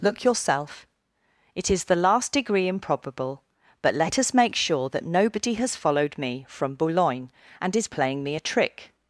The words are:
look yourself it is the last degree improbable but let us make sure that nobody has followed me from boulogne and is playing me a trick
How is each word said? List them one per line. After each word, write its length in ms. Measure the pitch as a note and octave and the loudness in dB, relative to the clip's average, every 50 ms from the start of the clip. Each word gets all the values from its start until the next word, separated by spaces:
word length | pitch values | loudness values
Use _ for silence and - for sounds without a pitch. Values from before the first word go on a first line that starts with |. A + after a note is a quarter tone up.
look 220 | F#3 G3+ G#3 - - | 2 0 0 2 0
yourself 640 | B3 A#3 - - - C#3+ C#3 D3 D3 - - - _ _ _ _ _ _ _ _ _ _ _ _ _ _ | 0 0 2 0 0 0 0 -2 -8 -14 -20 -20 _ _ _ _ _ _ _ _ _ _ _ _ _ _
it 140 | F3 F3+ - | -6 0 0
is 160 | G3 F3 - | 0 0 2
the 100 | - F3+ | 0 2
last 360 | F3 F3 F#3 G#3 B3 - - | 4 6 4 4 4 0 0
degree 360 | - C#4+ A#3+ - G#3 F#3+ F#3 | -2 -2 0 2 0 0 0
improbable 760 | F#3 F#3 G3 - - D3 - - C#3+ - - C3 C3 C#3 - _ _ _ _ _ _ _ _ | 0 -2 -4 -2 -2 -2 -2 -2 -12 -8 -6 -6 -6 -6 -10 _ _ _ _ _ _ _ _
but 140 | - C#3+ G#2 | 0 0 2
let 240 | C#3+ D#3+ - - - | 2 0 0 2 0
us 140 | B3+ - - | 0 2 4
make 220 | B3+ A#3+ A3 - | 2 2 2 0
sure 340 | - - - E3 C3+ C3 C3+ | -2 0 0 0 0 0 -2
that 160 | - - - | -4 -6 -4
nobody 500 | E3 E3 F3+ G#3 A3+ - G#3 - A#3+ A3+ | 0 2 2 2 2 0 -2 -2 -2 -2
has 200 | G#3 B3 B3+ - | -2 -2 -4 -4
followed 420 | - - D#3+ D3 D3 D3 D3 - | 0 0 2 2 4 2 0 -2
me 280 | - C#3 B2+ B2 C3 C3 | -6 -6 -6 -6 -8 -10
from 280 | - - - D3 C3+ C#3 | -16 -6 -4 -4 -4 -2
boulogne 560 | C3 D#3+ D#3+ E3 F#3 F3 D3+ B2 B2+ B2+ B2+ _ _ _ - - - | -2 -2 0 2 2 2 2 0 -2 -8 -12 _ _ _ -20 -10 -6
and 140 | - F#3 F#3 | -4 -2 -2
is 120 | A3+ G#3+ | -2 -2
playing 380 | - - - C3+ C3 C3+ C#3+ C#3 | -2 -2 -2 -2 0 -2 -4 -4
me 120 | C#3+ D3 | -4 -6
a 60 | D#3+ | -4
trick 560 | _ - - B3 F3+ - _ - - - _ _ _ | _ -2 0 0 0 0 _ -14 -20 -20 _ _ _